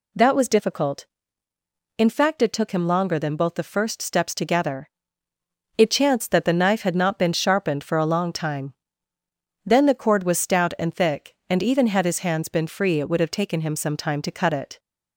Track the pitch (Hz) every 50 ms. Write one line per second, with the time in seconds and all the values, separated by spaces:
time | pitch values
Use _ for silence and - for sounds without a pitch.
0 | _ _ _ 185 220 262 269 277 254 - - 208 - 196 - - 156 143 139 -
1 | - _ _ _ _ _ _ _ _ _ _ _ _ _ _ _ _ _ _ -
2 | 226 226 - - 285 311 311 - 240 208 - - 220 - - 180 175 170 175 185
3 | 190 185 170 151 156 151 151 156 170 170 _ - 160 - - 202 214 226 - -
4 | - - - 180 170 - - - 170 156 175 170 170 151 135 135 147 _ _ _
5 | _ _ _ _ _ _ _ _ _ _ _ _ _ _ _ - 220 214 - -
6 | 269 285 262 220 - - - 170 - - 170 175 180 190 220 220 - 196 165 180
7 | 180 196 - - 185 170 170 - - 196 190 202 _ 165 143 143 - - 165 160
8 | 156 156 165 170 180 175 170 - - 156 143 139 135 139 _ _ _ _ _ _
9 | _ _ _ _ _ _ _ _ _ _ _ _ _ 190 220 269 285 285 262 -
10 | - 226 208 202 185 180 175 - - - 196 180 175 170 - - 165 165 - -
11 | 185 160 143 - _ - _ _ _ _ 180 185 185 226 269 277 247 220 190 196
12 | 175 175 170 - - 180 160 160 160 - - 165 156 160 - - 196 190 165 147
13 | 143 - 170 165 165 160 - - 196 - - 165 156 156 151 - - 156 151 -
14 | - 160 147 147 147 175 - - 185 143 139 139 - _ - _ _ _ _ _
15 | _ _ _